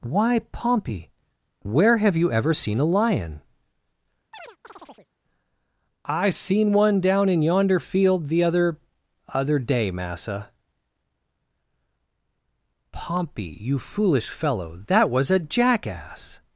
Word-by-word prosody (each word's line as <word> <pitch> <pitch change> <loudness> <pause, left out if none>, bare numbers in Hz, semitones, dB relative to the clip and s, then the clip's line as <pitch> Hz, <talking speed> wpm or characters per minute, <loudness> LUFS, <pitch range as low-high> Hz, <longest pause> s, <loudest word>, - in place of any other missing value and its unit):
"Why, 215 - +1
Pompey, 210 - -3 0.5
where 180 - +3
have 205 -5 +2
you 175 +1 +1
ever 150 +9 +1
seen 110 -4 0
a 150 - +2
lion?"" 160 - 0 2.6
I 200 +2 0
seen 205 +3 +2
one 205 -2 +3
down 195 +1 +2
in 175 -4 +2
yonder 185 +3 +2
field 185 -5 +1
the 170 +3 +1
other 170 -2 +1 0.5
other 135 +3 -1
day, 120 -5 -1
massa."" 90 +3 -7 2.4
Pompey, 150 - -7
you 135 +5 -3
foolish 180 - 0
fellow, 95 - -5
that - - +4
was 130 +6 +1
a 190 - +4
jackass." 240 +8 -1
170 Hz, 105 wpm, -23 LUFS, 120-195 Hz, 2.6 s, that